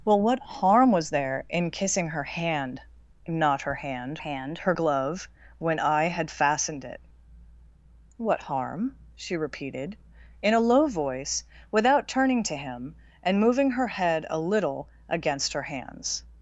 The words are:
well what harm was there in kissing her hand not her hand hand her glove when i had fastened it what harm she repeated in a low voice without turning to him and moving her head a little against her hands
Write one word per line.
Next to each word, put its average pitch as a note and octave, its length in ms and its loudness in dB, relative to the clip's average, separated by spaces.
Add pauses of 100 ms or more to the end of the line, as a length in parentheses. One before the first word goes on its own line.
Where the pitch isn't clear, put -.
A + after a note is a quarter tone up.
well G#3 160 4
what A#3 200 2
harm A#3 520 4
was E3+ 200 2
there C3+ 360 -2
in E3+ 220 -2
kissing F#3+ 380 -2
her D#3 160 -6
hand D3 580 -4 (460)
not D#3 340 2
her C#3+ 140 -4
hand C3+ 420 -8
hand C#3+ 400 -8
her F#3 160 0
glove D#3 580 0 (300)
when D#3+ 220 -2
i D3+ 240 2
had E3+ 260 -2
fastened D3+ 540 0
it - 160 -12 (1160)
what A3 240 0
harm C#3+ 540 -4 (200)
she - 200 -6
repeated C#3+ 640 -6 (420)
in G#3 140 2
a A3+ 60 4
low A#3+ 260 6
voice C#3+ 560 -2 (300)
without A#3+ 340 4
turning C4 380 2
to D#3 120 -4
him C3+ 380 -8 (300)
and G3 160 4
moving B3+ 320 4
her A#3+ 160 0
head E3+ 420 0
a D#3+ 80 -2
little D#3+ 500 0 (200)
against D3 460 -2
her C#3 100 -4
hands - 580 -8 (200)